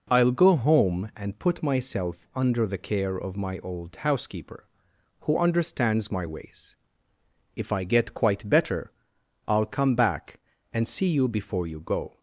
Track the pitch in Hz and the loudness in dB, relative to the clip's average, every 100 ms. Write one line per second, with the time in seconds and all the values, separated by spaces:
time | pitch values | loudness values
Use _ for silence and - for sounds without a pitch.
0 | - 123 123 127 190 160 120 156 98 87 | 2 4 4 6 6 6 4 4 4 0
1 | 107 - 101 - 180 175 151 131 120 101 | -6 -6 -8 -2 -2 0 0 -2 -2 -4
2 | 90 87 _ 131 127 120 107 95 - 101 | -4 -6 _ -2 0 2 0 -2 -2 -2
3 | 95 95 95 98 95 95 92 90 85 - | 0 -2 -6 -4 -4 -4 -6 -8 -8 -6
4 | 151 139 - 92 - - _ _ _ _ | -2 -2 -4 -10 -10 -18 _ _ _ _
5 | _ _ - 151 170 170 165 - 120 110 | _ _ -2 2 2 2 -2 -2 0 0
6 | 107 92 85 78 - - - - _ _ | -2 -4 -4 -8 -12 -16 -18 -20 _ _
7 | _ _ _ _ _ - 107 98 92 117 | _ _ _ _ _ -10 -4 -4 2 0
8 | 113 - 113 101 101 147 - 90 - _ | 0 0 0 0 2 2 2 -6 -6 _
9 | _ _ _ _ - 107 110 - 135 120 | _ _ _ _ -2 0 0 0 0 4
10 | 110 78 - - _ _ _ 117 - - | 2 0 -10 -20 _ _ _ -4 -2 0
11 | 190 151 127 107 - 95 87 80 80 95 | 0 2 2 0 -2 -4 -2 -6 -4 -4
12 | 76 _ | -4 _